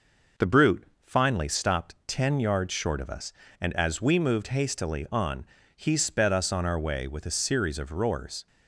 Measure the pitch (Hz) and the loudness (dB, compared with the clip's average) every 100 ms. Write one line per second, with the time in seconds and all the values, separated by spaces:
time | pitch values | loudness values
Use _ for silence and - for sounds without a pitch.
0 | _ _ _ _ 95 131 139 85 - _ | _ _ _ _ 4 6 6 4 -4 _
1 | _ 131 131 107 73 - 104 87 - - | _ 2 2 2 -2 0 0 0 -2 -16
2 | - - 143 143 110 98 90 - 87 71 | -8 -2 0 2 2 2 0 -2 -2 -2
3 | 65 - - _ - - 87 85 82 80 | -4 -10 -12 _ -20 -6 -4 0 0 0
4 | 127 175 147 113 - 131 139 - 82 76 | 2 2 2 0 -2 -4 -2 -4 -4 -4
5 | - 120 85 65 - - _ _ - 156 | -2 -2 -2 -4 -12 -20 _ _ -2 0
6 | - - 107 92 92 95 87 85 78 67 | 0 2 2 2 0 -2 0 -2 -2 -4
7 | 67 73 85 - - 135 87 73 69 78 | -6 -8 -6 -4 0 0 0 -4 -6 -4
8 | 113 73 62 - - _ | -2 -2 -6 -14 -16 _